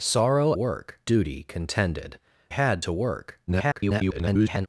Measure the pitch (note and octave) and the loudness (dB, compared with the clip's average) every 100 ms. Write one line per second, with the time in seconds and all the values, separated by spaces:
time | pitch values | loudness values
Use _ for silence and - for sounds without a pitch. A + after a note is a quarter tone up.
0 | - A#2 A#2+ C#3+ D3+ F2+ A#2+ - - - | 0 2 2 4 2 2 -2 -4 -10 -12
1 | - A#2 D#2 C#2 - F2 E2 - F#2+ D2 | 2 2 2 -4 -10 -8 -4 0 0 -2
2 | C#2 - _ _ _ - C#3 G#2 F2 E2+ | -8 -18 _ _ _ 0 0 0 -2 -2
3 | A#2+ E2 - - - F#2 C#3+ - G2+ G#2 | -2 -4 -10 -12 -2 0 0 0 0 2
4 | G2 - G2 G2 G#2+ G2+ | 0 0 0 2 2 0